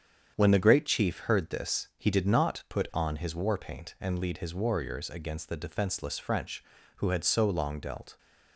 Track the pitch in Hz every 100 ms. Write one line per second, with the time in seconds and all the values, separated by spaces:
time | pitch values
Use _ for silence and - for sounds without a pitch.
0 | _ _ _ - 101 101 104 143 - -
1 | 92 - - 107 82 - - - - _
2 | 107 95 92 127 165 - - 104 - 87
3 | 80 76 82 85 101 101 - 73 82 -
4 | 95 90 90 82 85 90 113 92 64 65
5 | - 85 78 78 - 82 82 - 98 -
6 | 73 - - 107 - - _ - - _
7 | 95 - - - 107 87 73 73 71 64
8 | - - _ _ _